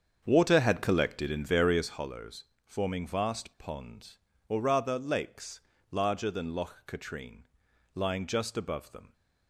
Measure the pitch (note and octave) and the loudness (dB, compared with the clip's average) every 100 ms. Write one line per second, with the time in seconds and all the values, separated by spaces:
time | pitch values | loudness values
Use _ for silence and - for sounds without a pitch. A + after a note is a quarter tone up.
0 | _ _ - C#3+ F3 E3 A#2+ G2 - F2 | _ _ 4 4 8 6 6 2 4 4
1 | C#2 - C#2+ D2+ C#2+ F2 F2 E2+ D#2+ - | 2 -2 -4 -4 2 4 6 4 0 -8
2 | C#2 A#1+ A1 - - _ _ - G2 F2+ | -10 -10 -14 -18 -20 _ _ -4 -2 -4
3 | E2+ F#2+ G#2+ A2+ - _ - D2 A#1+ A1 | -4 -2 -2 -4 -12 _ -10 -10 -10 -18
4 | - - _ _ _ A2 B2+ C3+ C3 B2+ | -20 -20 _ _ _ 0 2 2 2 -4
5 | C#3 C3 C#2+ - - - _ _ _ G2 | -2 -2 -4 -12 -16 -16 _ _ _ 0
6 | G2+ G2+ A2 F#2 E2 E2+ F2 - - - | 0 0 -2 -2 -4 -4 -6 -10 -12 -12
7 | - D2+ B1+ A1 - _ _ _ _ F#2 | -10 -12 -12 -18 -20 _ _ _ _ -4
8 | F#2+ F#2+ F2+ A2+ A2 - F2+ D2+ - - | -2 -2 -2 -2 -2 -6 -4 -8 -8 -20
9 | - _ _ _ | -20 _ _ _